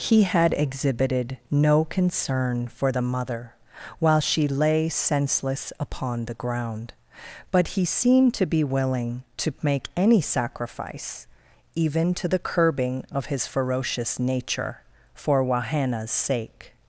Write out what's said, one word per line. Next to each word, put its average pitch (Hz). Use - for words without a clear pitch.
He 220
had 170
exhibited 131
no 151
concern 131
for 135
the 127
mother 123
while 156
she 151
lay 156
senseless 139
upon 120
the 117
ground, 120
but 180
he 185
seemed 254
to 185
be 156
willing 131
to -
make 143
any 208
sacrifice, -
even 165
to 175
the 180
curbing 135
of 139
his 135
ferocious 127
nature, 123
for 139
Wahena's 123
sake. -